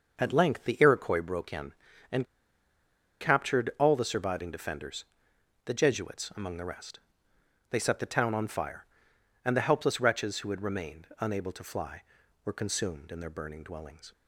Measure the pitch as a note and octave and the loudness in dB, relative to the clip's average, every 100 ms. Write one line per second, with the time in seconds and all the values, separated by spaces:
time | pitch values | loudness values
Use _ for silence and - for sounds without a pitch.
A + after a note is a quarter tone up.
0 | _ - B2+ C3+ F3 - - A2+ D3 B2 | _ -4 2 4 4 2 -4 8 8 8
1 | - F2 E2+ F2+ - D#2+ C#2+ - - - | 2 0 0 -6 -6 -10 -10 -14 -20 -20
2 | - B2+ B2+ _ _ _ _ _ _ _ | -4 -4 -4 _ _ _ _ _ _ _
3 | _ _ - C#3 - B2+ A#2 - D3 C3+ | _ _ 4 4 4 0 0 4 4 4
4 | A#2 A2 F#2+ F2+ F2 - - D2 D2 - | 2 0 -2 -2 -4 -6 -6 -6 -8 -12
5 | - _ _ _ _ _ - A#2 D3 G#2+ | -14 _ _ _ _ _ -6 2 2 2
6 | F2+ - - - F#2+ E2+ F2+ - - - | -8 -10 -10 -8 -8 -6 -8 -8 -14 -20
7 | _ _ _ _ _ _ _ A#2+ - - | _ _ _ _ _ _ _ 0 0 0
8 | - - A#2 A2 A2 - D2 - - _ | 0 0 0 -2 -2 -4 -6 -8 -18 _
9 | _ _ _ _ B2 B2+ C#3+ D3+ D3 - | _ _ _ _ 0 2 4 2 2 4
10 | A#2+ - G#2+ - G2+ G2 G2+ G2 D#2 D#2+ | 2 2 -4 -4 -6 -4 -4 -4 -6 -12
11 | E2+ - A2+ G2+ F#2 - G2 G#2 D2+ D#2+ | -20 -4 -2 -2 -4 -10 -8 -6 -6 -10
12 | _ _ _ _ - - G#2 - G2 D#2 | _ _ _ _ -8 -4 -4 -2 -2 -4
13 | D#2 E2+ E2 D#2+ D#2 D2+ D#2 D#2+ D2+ D2+ | -10 -8 -8 -8 -8 -10 -12 -12 -12 -16
14 | - _ | -20 _